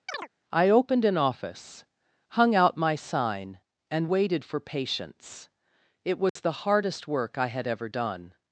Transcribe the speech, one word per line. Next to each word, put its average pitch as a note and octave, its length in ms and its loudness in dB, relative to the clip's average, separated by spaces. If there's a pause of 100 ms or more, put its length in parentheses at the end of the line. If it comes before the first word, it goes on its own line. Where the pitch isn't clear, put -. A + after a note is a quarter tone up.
(500)
I F3 180 4
opened B3+ 360 4
an F#3+ 120 2
office, - 680 -4 (440)
hung A#3 260 4
out F3+ 220 4
my D#3+ 180 0
sign, G2+ 640 -4 (320)
and E3 200 -2
waited F#3 360 0
for D3 160 -6
patients. - 880 -8 (560)
It F3+ 140 -2
was F#3 220 -2
the E3 120 0
hardest G3+ 540 -2
work C3+ 320 -2
I B2+ 80 0
had B2 200 -6
ever A2+ 220 -4
done! G2 480 -6 (160)